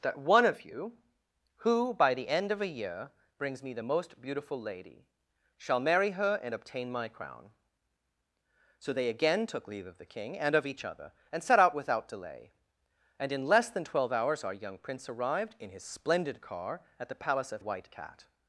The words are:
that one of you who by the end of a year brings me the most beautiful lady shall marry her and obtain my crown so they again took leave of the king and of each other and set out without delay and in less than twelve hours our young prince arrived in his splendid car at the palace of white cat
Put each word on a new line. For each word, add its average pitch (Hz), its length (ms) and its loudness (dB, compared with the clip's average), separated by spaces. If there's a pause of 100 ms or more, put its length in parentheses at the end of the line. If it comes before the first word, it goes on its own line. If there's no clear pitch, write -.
that - 160 -2
one 185 280 8
of - 200 2
you 147 280 -10 (640)
who 233 360 2
by 135 220 6
the 113 120 -6
end 180 240 0
of 208 100 -2
a 202 60 -2
year 113 440 -6 (260)
brings 135 240 -6
me 131 120 -10
the 113 100 -6
most 139 400 -2
beautiful 139 400 -6
lady 92 440 -10 (520)
shall 127 240 0
marry 180 300 4
her 202 320 0
and 120 120 -4
obtain 123 360 -8
my 120 180 -4
crown 71 420 -14 (1300)
so - 140 -4
they 123 160 0
again 160 360 2
took - 220 -6
leave 101 200 -8
of 90 120 -16
the - 60 -16
king 120 340 -10
and 147 160 2
of 147 100 4
each 139 200 -8
other 82 260 -10 (220)
and 165 100 -6
set 240 160 6
out 175 160 8
without 127 320 0
delay 80 460 -12 (680)
and 139 140 -4
in 135 120 -4
less 220 260 6
than 180 120 -4
twelve 131 300 0
hours 127 320 0
our 95 80 -6
young 98 260 -10
prince 131 300 -10
arrived 143 500 -4
in 101 120 -14
his 95 120 -16
splendid 156 580 -2
car 101 400 -8 (160)
at 127 120 -10
the - 120 -12
palace 135 300 0
of 101 140 -10
white 98 320 -8
cat - 380 -16 (200)